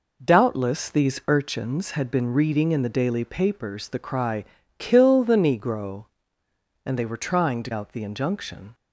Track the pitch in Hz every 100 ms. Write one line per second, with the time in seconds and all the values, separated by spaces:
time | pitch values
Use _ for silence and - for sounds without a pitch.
0 | _ _ 131 175 247 - 123 147 - 147
1 | 139 - - 147 139 - 110 143 190 156
2 | 127 131 120 127 156 147 160 156 123 127
3 | 123 120 117 - 190 196 104 101 - 127
4 | - 135 120 110 - _ _ _ - 240
5 | 262 262 233 226 160 117 120 110 101 98
6 | - _ _ _ _ _ _ _ - 127
7 | 113 117 - 180 165 120 113 113 104 117
8 | 104 104 143 202 - - 98 117 _